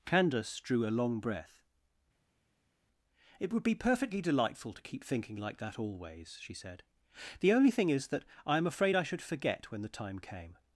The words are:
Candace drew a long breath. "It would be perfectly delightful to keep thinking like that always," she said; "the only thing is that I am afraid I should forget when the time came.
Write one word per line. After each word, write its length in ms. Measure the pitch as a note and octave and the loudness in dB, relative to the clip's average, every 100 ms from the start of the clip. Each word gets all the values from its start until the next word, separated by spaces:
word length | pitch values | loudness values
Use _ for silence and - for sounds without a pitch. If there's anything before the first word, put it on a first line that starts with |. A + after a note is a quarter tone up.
Candace 540 | - F3+ F3+ B2+ G#2+ - | 4 4 4 2 -2 -10
drew 280 | - B2 A2 | 0 0 2
a 60 | |
long 260 | A#2 A#2+ A2+ | 2 0 0
breath. 420 | A2+ F#2 - - _ _ _ _ _ _ _ _ _ _ _ _ _ _ _ _ _ - | -2 -6 -8 -20 _ _ _ _ _ _ _ _ _ _ _ _ _ _ _ _ _ -8
"It 120 | F#3+ | -2
would 120 | A3 | 2
be 120 | A3+ A3 | 2 2
perfectly 460 | A#3+ B3 C4+ G3 | 2 2 0 -2
delightful 520 | F3 C#3 A2+ - A#2 | 2 4 2 0 -10
to 80 | - | -12
keep 220 | - C3+ | -12 -12
thinking 320 | - B2+ G2+ G#2+ | -4 -4 -4 -8
like 220 | G#2 - | -8 -8
that 200 | A2 A2 | -10 -6
always," 600 | G#2+ F#2 E2+ E2 E2 - | -6 -6 -12 -14 -16 -16
she 140 | - | -14
said; 300 | F#2 G2 F2+ _ _ _ - - - | -14 -14 -16 _ _ _ -18 -16 2
"the 100 | F3+ | 4
only 180 | A#3 C#4 | 8 6
thing 200 | A3+ F3+ | 6 2
is 180 | C#3 - | 2 0
that 160 | C#3+ - - - | -6 -6 -10 0
I 120 | D3+ | 2
am 80 | E3+ | 2
afraid 300 | - G3 | 2 2
I 100 | F#3+ | 2
should 180 | D#3+ F3+ | 0 -6
forget 500 | - B2+ C#3 G2 - | -6 -2 -2 -2 -6
when 100 | G#2+ | -8
the 80 | G#2+ | -8
time 300 | - G#2 F#2+ | -8 -8 -8
came. 380 | - F#2+ E2 E2+ _ | -10 -14 -14 -20 _